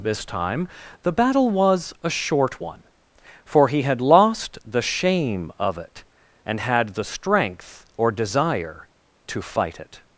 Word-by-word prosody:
This 110 0 -3
time 90 - -4 0.4
the 175 - +1
battle 255 +6 +3
was 190 -3 +2
a 170 - -1
short 140 -5 -1
one, - - -12 0.6
for 145 -2 +5
he 145 +1 -1
had 135 -2 -1
lost 195 - +5
the 120 +2 -1
shame 130 - -1
of - - -2
it, - - -15 0.4
and 110 0 -4
had 120 -4 0
the 110 - -4
strength 185 - -2
or 115 +1 +2
desire 110 -1 -2 0.4
to - - -6
fight - - -4
it. - - -18
135 Hz, 145 wpm, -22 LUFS, -, 0.6 s, for